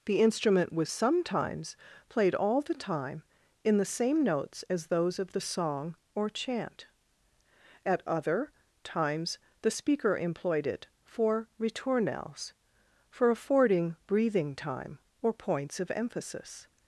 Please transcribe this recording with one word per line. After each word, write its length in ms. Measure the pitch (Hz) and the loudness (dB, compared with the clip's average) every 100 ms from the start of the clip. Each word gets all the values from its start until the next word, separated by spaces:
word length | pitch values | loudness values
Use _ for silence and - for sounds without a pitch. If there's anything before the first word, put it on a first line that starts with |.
The 140 | - 190 | 0 4
instrument 540 | 226 - 226 185 170 | 4 4 4 4 4
was 160 | 160 156 | 0 -2
sometimes 880 | - 226 349 339 180 - 156 160 - - - _ | 0 0 2 0 -2 -2 -6 -12 -16 -20 -20 _
played 260 | - 190 | 2 2
all 280 | 170 202 254 | 2 2 0
the 140 | 294 | 0
time, 480 | 285 - 156 135 147 _ _ _ _ | -6 -4 -4 -4 -10 _ _ _ _
in 120 | 220 208 | 2 4
the 80 | |
same 380 | 196 - 247 311 | 2 0 0 2
notes 400 | 247 147 - - - | 2 2 -2 -12 -4
as 180 | 180 160 | -4 0
those 320 | 170 175 180 | 2 2 0
of 140 | 185 | -4
the 80 | 196 | -4
song 560 | - - 165 143 160 165 _ | -4 -2 -2 -2 -6 -12 _
or 140 | 208 208 | -4 -4
chant; 580 | - - 240 156 - - _ _ _ _ _ _ _ - - | -4 -4 -4 -6 -12 -20 _ _ _ _ _ _ _ -20 -8
at 160 | - 175 - | -2 -2 0
other, 460 | 160 151 180 294 _ _ _ | -2 0 -2 -2 _ _ _
times 540 | - 175 147 156 170 - _ _ | -8 -2 -2 -2 -6 -10 _ _
the 100 | 220 | -4
speaker 460 | - - 285 226 180 | -2 0 2 2 0
employed 500 | 175 160 180 156 143 | -2 -2 -2 0 -2
it 200 | 98 - _ | -6 -12 _
for 460 | _ - 220 220 220 _ | _ -2 0 0 -4 _
ritournelles, 920 | 220 - 262 254 175 123 - 143 - _ _ _ _ _ _ | -6 -4 -2 0 0 -2 -10 -12 -16 _ _ _ _ _ _
for 200 | - 240 | 0 2
affording 680 | 226 - 277 247 180 170 165 - | 2 2 4 6 4 2 -4 -2
breathing 480 | 208 226 202 147 | 2 4 2 0
time 440 | 135 160 127 - 143 _ _ | -4 -6 -6 -8 -14 _ _
or 120 | 226 | -4
points 480 | 220 - 147 143 - | -2 -2 -2 -2 -6
of 100 | 180 | -4
emphasis. 760 | - 240 - - - - - - _ | -2 -4 -6 -8 -12 -14 -20 -20 _